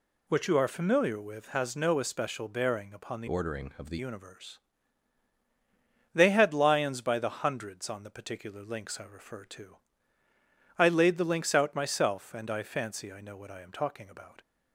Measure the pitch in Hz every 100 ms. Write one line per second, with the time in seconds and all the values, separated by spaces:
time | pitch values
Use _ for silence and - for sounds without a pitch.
0 | _ _ _ 156 - 147 131 - 175 269
1 | 202 104 104 107 - 135 127 135 160 156
2 | 123 - 110 - 110 113 127 113 101 101
3 | - 117 117 87 85 71 67 - 73 82
4 | 127 107 92 92 - - _ _ _ _
5 | _ _ _ _ _ _ _ _ _ _
6 | _ 160 185 202 202 147 147 151 143 123
7 | 123 120 113 - 147 131 104 92 - 107
8 | 104 - - 117 110 101 104 113 101 -
9 | 98 98 - 104 98 - 95 90 _ _
10 | _ _ _ _ _ _ _ - 175 165
11 | 175 175 170 165 - 151 147 147 143 -
12 | 127 98 - 117 110 107 104 147 113 -
13 | 101 98 101 98 98 95 90 - 147 -
14 | 95 - 87 - _ _ _